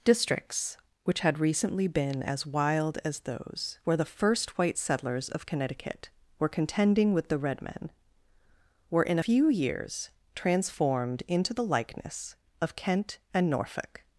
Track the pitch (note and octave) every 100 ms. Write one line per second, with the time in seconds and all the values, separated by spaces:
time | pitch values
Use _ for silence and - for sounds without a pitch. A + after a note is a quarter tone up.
0 | - A#3 - C3+ - - - - _ _
1 | - F3 E3 D3+ D#3 D#3 G3+ F3+ F#3+ D3+
2 | C#3 C3+ - C#3 D3+ D3 D3 D#3 D3+ C#3+
3 | D#3 C#3+ - B2 - - - - - E3
4 | D#3 - G#3 A3+ - - F3+ - - C3+
5 | C3 B2+ - - - D3+ C3 C3+ - -
6 | - _ _ _ D3+ - D#3 - G#3 G#3
7 | G#3 F3 - D3+ C#3 C3 - - - _
8 | _ _ _ _ _ _ _ _ _ E3+
9 | - E3+ E3 A#3+ D#4 G#3+ C3 - - -
10 | - _ _ - F3+ F3+ F#3 - D3 C3
11 | B2 B2 - F3 F#3 A#3+ A3+ C3 A#2 -
12 | - - - - _ _ E3 - - F#3
13 | G#3 - _ F#3 F3 B2+ - - - -
14 | _